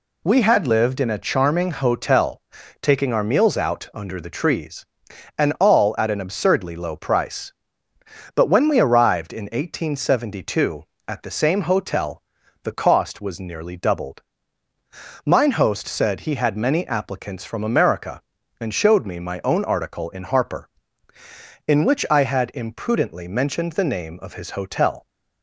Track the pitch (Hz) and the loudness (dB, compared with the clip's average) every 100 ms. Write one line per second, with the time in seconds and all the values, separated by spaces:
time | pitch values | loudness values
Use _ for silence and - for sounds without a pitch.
0 | _ _ 160 254 208 240 151 113 123 131 | _ _ 2 4 4 2 4 2 2 0
1 | 120 104 - 135 135 165 180 143 131 120 | -2 -2 -2 2 2 2 -2 -2 0 0
2 | - 131 73 57 _ - - _ - 139 | 2 2 2 -6 _ -20 -20 _ 0 2
3 | 135 113 104 143 220 117 82 87 - 110 | 2 0 0 2 2 2 -2 -4 -8 -10
4 | 101 92 82 - 160 107 71 - _ _ | -8 -8 -10 -4 0 0 -4 -18 _ _
5 | _ - - - 147 - 202 147 104 107 | _ -20 -12 -2 0 4 4 6 4 2
6 | 110 101 92 - 196 147 87 85 85 78 | -2 -2 -4 0 2 2 0 -6 -6 -6
7 | - 98 76 - - _ _ _ _ _ | 0 0 0 -8 -14 _ _ _ _ _
8 | _ - - - 135 202 302 285 135 120 | _ -20 -4 2 4 4 4 4 4 6
9 | 117 87 80 110 101 117 175 - 160 143 | 4 2 -4 -10 -6 -6 -6 -6 -4 -4
10 | - 127 113 95 - 165 120 76 - _ | 0 0 0 -8 -4 -2 -2 -4 -14 _
11 | - 104 95 - 151 196 151 190 190 110 | -12 -10 -8 0 0 0 0 -2 0 -4
12 | 76 - _ _ _ _ 110 - 175 127 | -4 -8 _ _ _ _ -8 0 4 4
13 | 87 - 101 87 90 82 85 90 113 101 | 2 -6 -8 -8 -10 -8 -8 -2 0 0
14 | 69 - _ _ _ _ _ _ _ - | -4 -12 _ _ _ _ _ _ _ -20
15 | - - - 190 294 220 120 104 - - | -20 -6 2 4 4 4 2 0 -8 -2
16 | 113 95 - 135 120 101 120 156 - 110 | 0 0 -4 -2 -2 -2 -2 -2 -2 -6
17 | - 95 - 95 - 107 107 127 175 101 | -6 -10 -10 -10 -8 -6 0 2 2 0
18 | 92 - _ _ _ _ 113 - 208 214 | -6 -14 _ _ _ _ -6 2 4 4
19 | 110 87 87 90 123 175 190 95 80 - | 0 -8 -6 -4 0 0 0 -2 -2 -6
20 | 85 95 92 131 120 73 - _ _ _ | -8 -8 0 0 0 -6 -12 _ _ _
21 | _ _ - - - - - 147 185 285 | _ _ -20 -20 -20 -8 2 4 4 0
22 | - 151 127 131 123 131 113 - - 226 | 2 2 2 0 -2 -6 -10 -8 -2 -2
23 | 117 87 87 107 139 - 170 - 175 95 | -2 -6 -6 -2 -2 -2 -4 -2 0 -2
24 | 80 - 92 - 87 - 95 - 123 - | -6 -10 -12 -12 -8 -8 -8 0 0 0
25 | _ _ _ _ | _ _ _ _